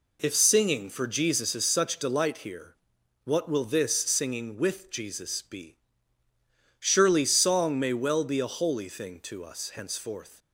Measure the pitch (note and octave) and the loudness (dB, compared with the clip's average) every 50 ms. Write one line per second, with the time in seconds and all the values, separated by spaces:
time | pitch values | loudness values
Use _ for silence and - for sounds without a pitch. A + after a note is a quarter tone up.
0 | _ _ _ _ - D3 - - - - - G#3+ G#3+ F#3+ D3 A2+ G2 G2 - - | _ _ _ _ -2 0 4 6 6 6 6 6 6 4 0 0 -2 -8 -6 -6
1 | C3 A#2+ G#2+ C3+ D#3+ E3+ C#3+ - A2+ - - A#2 - - - E3+ E3 - - - | -4 -2 0 0 2 2 2 0 -2 -2 -4 -2 0 0 2 2 0 0 -2 -4
2 | - B2+ B2 C#3+ D#3+ D#3 C3+ - - A2 F#2 E2 D#2 E2 _ _ _ _ _ _ | -2 0 0 2 0 0 -2 -6 -10 -10 -10 -10 -14 -18 _ _ _ _ _ _
3 | _ _ _ _ _ B2+ D3 E3+ E3+ E3+ D3+ C#3+ B2+ G#2+ C#3 D#3+ D3 - - - | _ _ _ _ _ -2 -2 -2 0 0 -2 -2 0 2 2 2 2 2 0 0
4 | - - - - D3 C3 B2 A#2 A#2 A2+ G#2+ G#2 D3 F#3+ F#3 - - - - A#2+ | 0 0 0 0 0 -2 -4 -6 -6 -8 -4 0 -2 -2 -2 -4 -14 -10 -8 -8
5 | G#2+ G2+ F#2 - F#2 - - - - _ - F#2+ E2+ D#2+ _ _ _ _ _ _ | -8 -8 -8 -10 -8 -8 -8 -8 -8 _ -14 -14 -14 -14 _ _ _ _ _ _
6 | _ _ _ _ _ _ _ _ _ _ _ _ _ _ _ _ - - - F#3 | _ _ _ _ _ _ _ _ _ _ _ _ _ _ _ _ -2 2 6 6
7 | G3 F#3+ F3 D#3 C#3 - - - - F3+ F3+ F#3 E3+ D#3+ D3 C3 C3+ C3 B2 A#2 | 6 6 6 4 4 4 2 4 4 4 4 2 2 2 0 0 0 0 0 0
8 | B2+ C#3+ D3+ D#3+ D#3 C3+ C#3+ C3+ B2+ A#2+ - - F3 E3+ C#3 A2+ G2 F#2 - - | 0 2 2 2 2 0 0 0 0 -2 -2 -2 0 0 0 -2 -6 -8 -10 -10
9 | A2 F#2 F2+ E2 - - G#2+ F#2+ E2+ E2 - - - - - A2 G2+ F#2 - - | -10 -10 -10 -12 -12 -12 -10 -10 -10 -12 -10 -10 -10 -10 -10 -12 -10 -10 -10 -8
10 | - A#2 G#2+ F#2 E2 - - - _ _ | -8 -8 -8 -8 -12 -16 -20 -20 _ _